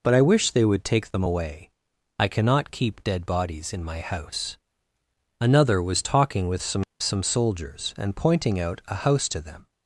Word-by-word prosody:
But 120 - +4
I 130 - +8
wish 210 +10 +5
they 120 -3 +4
would 100 -2 +2
take 110 -2 0
them 95 -3 -2
away; 85 -4 -4 0.5
I - - +4
cannot 130 +6 +2
keep 115 -6 -4
dead 90 -5 -3
bodies 90 -1 -4
in 95 -4 -7
my 80 0 -8
house." - - -6 0.8
Another 120 -6 +5
was 90 0 0
talking 135 -8 +2
with 90 +1 -3
some 100 - -2 0.2
some 100 -2 0
soldiers, 95 - -2
and 100 -1 -5
pointing 155 - +1
out 85 +2 -5
a 100 - -5
house 140 -1 +2
to - - -4
them. 80 +1 -17
100 Hz, 185 wpm, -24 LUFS, 90-120 Hz, 0.8 s, I